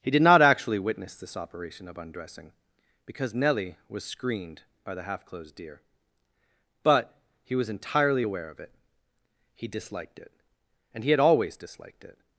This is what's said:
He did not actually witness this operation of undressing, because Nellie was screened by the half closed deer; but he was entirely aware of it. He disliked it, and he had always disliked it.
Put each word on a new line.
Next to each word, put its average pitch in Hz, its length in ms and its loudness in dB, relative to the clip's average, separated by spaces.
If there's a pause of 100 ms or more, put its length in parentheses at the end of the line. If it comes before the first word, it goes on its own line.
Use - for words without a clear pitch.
He - 100 -4
did 147 100 4
not 170 200 10
actually 127 380 4
witness 98 360 -4
this - 220 -14
operation 87 500 -12
of 85 100 -14
undressing, 82 560 -14 (520)
because 123 280 -8
Nellie 113 440 -2 (100)
was 104 160 -10
screened 95 600 -8 (200)
by 95 120 -8
the 90 80 -8
half 95 220 -10
closed 82 300 -14
deer; 78 260 -14 (1000)
but 143 380 2 (240)
he - 100 -6
was 127 160 0
entirely 139 540 0
aware 92 280 -4
of 76 100 -18
it. 78 140 -18 (800)
He 117 140 -12
disliked 101 500 -12
it, - 140 -20 (600)
and 110 100 -10
he 135 60 0
had 147 100 4
always 135 380 4
disliked - 460 -20
it. 95 160 -20 (180)